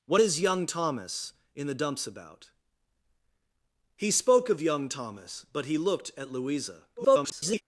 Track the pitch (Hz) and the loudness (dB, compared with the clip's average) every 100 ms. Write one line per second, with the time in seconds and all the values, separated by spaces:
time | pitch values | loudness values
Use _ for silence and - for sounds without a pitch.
0 | - 190 220 156 185 185 170 165 165 127 | 4 4 4 4 2 2 -2 0 -2 -2
1 | 92 - - _ _ - 143 131 147 139 | -6 -10 -10 _ _ -8 -6 -2 -4 -4
2 | - 98 82 80 - _ _ _ _ _ | -8 -10 -18 -20 -20 _ _ _ _ _
3 | _ _ _ _ _ _ _ _ _ _ | _ _ _ _ _ _ _ _ _ _
4 | 208 190 - 247 247 170 160 147 139 135 | 0 2 6 6 6 0 2 0 -4 -8
5 | 117 101 90 - - 147 135 156 180 175 | -10 -12 -14 -16 -8 -8 -2 0 0 -2
6 | - - 135 127 131 143 110 85 _ - | -6 -12 -8 -6 -4 -4 -6 -14 _ 0
7 | 180 175 139 - 156 214 | 4 4 2 -6 -4 -2